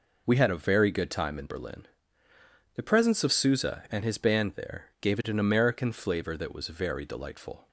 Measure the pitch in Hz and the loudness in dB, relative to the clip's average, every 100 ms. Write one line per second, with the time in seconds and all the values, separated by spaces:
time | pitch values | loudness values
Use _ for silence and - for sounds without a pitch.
0 | _ _ - 123 120 85 - 98 104 92 | _ _ 0 4 4 2 2 4 4 2
1 | 87 - 76 73 71 - 60 - - _ | -4 -4 -4 -6 -10 -10 -10 -14 -18 _
2 | _ _ _ _ _ _ _ - - 220 | _ _ _ _ _ _ _ -12 4 4
3 | 233 214 139 - 135 135 - - - 104 | 6 2 2 2 2 2 -2 -8 -6 -4
4 | 110 104 113 110 101 - - - - _ | -4 0 2 2 0 -4 -10 -12 -16 _
5 | 101 104 113 104 104 107 120 117 123 - | -2 0 -2 0 2 4 2 0 -6 -4
6 | - 85 80 80 78 73 - 80 90 67 | -4 -2 -4 -6 -8 -8 -12 -6 -4 -4
7 | 71 60 67 - - - _ | -6 -8 -10 -12 -14 -16 _